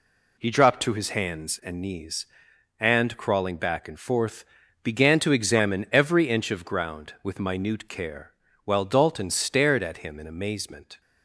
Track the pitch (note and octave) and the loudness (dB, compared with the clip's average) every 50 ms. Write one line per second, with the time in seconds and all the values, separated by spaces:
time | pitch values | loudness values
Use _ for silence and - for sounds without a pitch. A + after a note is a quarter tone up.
0 | _ _ _ _ _ _ _ _ - A#2 G#2+ C#3 C#3 B2+ - - - B2+ G#2+ G#2+ | _ _ _ _ _ _ _ _ -4 0 6 8 8 8 6 4 -4 -2 -2 -2
1 | G2+ - - G#2+ G2 F2 E2+ D#2 D#2+ D#2+ - - - F2+ F2 F2 F#2 G2 F#2 E2 | -4 -4 -2 -2 -2 -2 -4 -6 -6 -8 -8 -8 -8 -8 -6 -6 -6 -6 -8 -8
2 | D#2 D#2+ - - - _ _ - _ _ _ _ _ _ _ _ A2 A2 A#2+ A#2 | -10 -10 -10 -10 -10 _ _ -20 _ _ _ _ _ _ _ _ 2 2 4 4
3 | A#2 A#2+ - - - - G#2 G2 F#2 F#2 F2 E2 - F2 E2 - _ - D#2 - | 2 0 -4 -4 0 0 2 2 0 -2 -4 -4 -2 -4 -4 -4 _ -12 -14 -12
4 | - - B2+ A#2+ A2+ G#2+ - - - _ _ _ _ _ _ _ _ B2 A2+ A2 | -4 -2 0 0 0 -2 -4 -12 -20 _ _ _ _ _ _ _ _ -6 2 4
5 | C3+ C#3+ D#3 D#3+ - D#3+ C#3+ B2 G#2+ G2 A#2 A2+ G#2+ G2+ G2 F#2 G#2+ - - C3+ | 4 6 6 4 4 2 2 2 2 2 2 4 4 2 0 -2 -2 2 4 4
6 | D3 D3+ F3 E3+ E3 B2+ A#2 A2 - - A2 F2 F2 - G2+ F2+ E2+ E2 D#2 D2+ | 4 6 4 2 2 2 0 -2 0 -2 -6 -6 -6 -4 -4 -4 -4 -4 -8 -12
7 | D2+ - - _ - G2 F#2 - G2+ F#2+ F#2 F#2+ F#2+ G#2+ A2 G#2+ - _ - - | -14 -18 -20 _ -8 -8 -6 -4 -4 -4 -2 -2 -2 -4 -4 -6 -10 _ -8 -8
8 | F2 D#2+ D2 C#2+ - - _ _ _ _ _ _ _ - G2+ G2+ G2 F#2+ C3 C3+ | -8 -8 -8 -12 -18 -20 _ _ _ _ _ _ _ 0 0 0 0 4 4 4
9 | D3+ D#3+ D#3 - G2 F2+ - - - - - C3 C#3+ D3+ C#3 A#2+ F#2+ E2 D#2+ - | 4 4 2 -2 -6 -4 -2 -2 -4 0 2 2 2 4 2 0 -2 -4 -8 -10
10 | - E2+ D2 D2+ D#2 D#2 D#2+ E2+ G2 G#2 G#2+ G2 - - - - - _ - _ | -12 -12 -12 -12 -12 -12 -8 -6 -6 -6 -4 -6 -8 -12 -14 -20 -20 _ -20 _
11 | _ _ _ _ | _ _ _ _